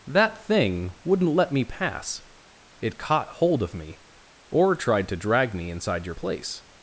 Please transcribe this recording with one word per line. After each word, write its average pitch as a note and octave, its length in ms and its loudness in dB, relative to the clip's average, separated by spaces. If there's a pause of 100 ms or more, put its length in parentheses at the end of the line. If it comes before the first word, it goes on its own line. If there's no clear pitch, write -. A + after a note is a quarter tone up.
"That G#3+ 300 2
thing F#2 560 0 (100)
wouldn't F3 280 4
let F3 200 4
me C3+ 120 2
pass. - 600 -6 (560)
It A2+ 180 -4
caught D#3 320 0
hold E3 320 2
of F#2 120 -4
me D#2 280 -12 (480)
or F3+ 260 4
tried G#2 340 2
to G2 60 -2
drag A2 380 2
me F2 160 -6
inside F2 360 -4
your F2 100 -8
place." - 500 -8 (200)